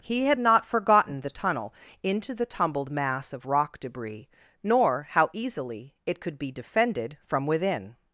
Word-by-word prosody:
He 245 +3 -1
had 290 -1 +4
not 225 -2 +5
forgotten 210 -10 +4
the 140 +1 -7
tunnel 140 - -3 0.3
into 210 +7 -2
the 240 0 -2
tumbled 150 - -2
mass 140 -2 -1
of 130 -1 -11
rock 145 +2 0
debris, 115 -4 -10 0.3
nor 235 -7 +3
how 155 +1 +3
easily 140 - -3
it 175 - -4
could 160 -5 -8
be 140 -2 -6
defended 150 - -1
from 135 - -2
within. 155 - -2
150 Hz, 160 wpm, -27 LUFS, 135-220 Hz, 0.3 s, not